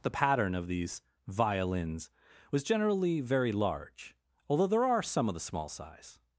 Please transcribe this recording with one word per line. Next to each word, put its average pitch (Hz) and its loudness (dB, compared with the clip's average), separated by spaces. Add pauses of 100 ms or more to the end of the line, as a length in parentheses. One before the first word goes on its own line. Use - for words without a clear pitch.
The 123 -2
pattern 120 2
of 87 -4
these 87 -4 (260)
Violins 92 0 (420)
was 143 0
generally 196 0
very 127 2
large; 98 -2 (320)
although 160 4
there 220 2
are 240 2
some 139 0
of 98 0
the 82 -6
small 76 -6
size. - -16 (200)